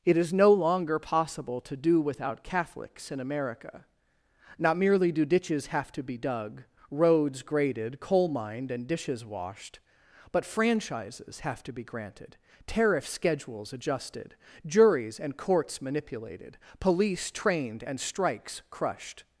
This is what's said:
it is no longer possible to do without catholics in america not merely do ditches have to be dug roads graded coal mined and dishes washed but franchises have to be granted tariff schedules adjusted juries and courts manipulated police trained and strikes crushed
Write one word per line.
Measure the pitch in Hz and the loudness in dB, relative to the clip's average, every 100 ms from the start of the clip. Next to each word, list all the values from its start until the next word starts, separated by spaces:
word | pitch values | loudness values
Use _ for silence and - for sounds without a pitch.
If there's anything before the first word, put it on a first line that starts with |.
it | - 165 | 4 4
is | 170 | 2
no | 185 202 | 6 8
longer | 202 160 185 160 156 | 8 6 2 0 -2
possible | - 160 156 - 131 123 | 0 0 0 -6 -8 -8
to | - 135 | -8 -2
do | 156 170 | 4 4
without | 147 127 127 113 | 4 -2 -6 -6
catholics | - 185 165 - - - - | -4 -4 -4 -10 -14 -14 -10
in | 139 | -8
america | 131 147 135 117 - - _ _ _ _ _ _ - - | -4 -2 -4 -6 -14 -18 _ _ _ _ _ _ -20 0
not | 160 | 0
merely | 170 190 196 180 | 4 4 4 4
do | 156 | 2
ditches | 147 180 - 151 - | 4 2 2 -4 0
have | 151 135 | -4 -4
to | - | -8
be | 131 120 | -8 -4
dug | 135 117 107 131 - _ - | -4 -4 -6 -10 -20 _ -10
roads | 143 170 160 147 135 | 2 6 6 4 -4
graded | - 151 143 117 110 139 | -2 0 2 0 -6 -8
coal | - 190 180 | 0 2 2
mined | 135 107 113 131 | -2 -4 -6 -6
and | 120 123 | -6 -4
dishes | 160 - 120 | -4 -2 -6
washed | 113 101 90 98 - - _ _ _ - - | -6 -8 -8 -10 -18 -20 _ _ _ -20 -4
but | 180 | -2
franchises | - - 226 226 - 120 101 - - - | -2 0 2 0 -2 -8 -8 -14 -16 -8
have | 156 117 | -8 -8
to | - | -10
be | 123 | -12
granted | 117 117 104 - - - _ _ | -10 -10 -10 -14 -20 -20 _ _
tariff | - 220 220 160 - | -6 0 2 2 -2
schedules | - 175 147 - 107 104 | -2 0 0 -6 -12 -10
adjusted | 127 147 135 - 113 - - - - | -8 -4 -4 -6 -12 -14 -18 -20 -16
juries | 156 185 220 151 110 - | 0 8 8 6 -2 -6
and | 151 - | -8 -6
courts | - 180 - - | 2 2 2 -8
manipulated | 135 147 - 117 107 87 - - - - | -4 -4 -4 -10 -10 -12 -16 -20 -20 0
police | 190 175 208 180 - | 2 4 2 0 -6
trained | - 214 170 123 110 | -2 0 0 -4 -8
and | 120 135 | -8 -6
strikes | - - 180 110 - - _ | -6 0 0 0 -10 -16 _
crushed | - 139 - - - - _ | -4 -4 -4 -12 -16 -20 _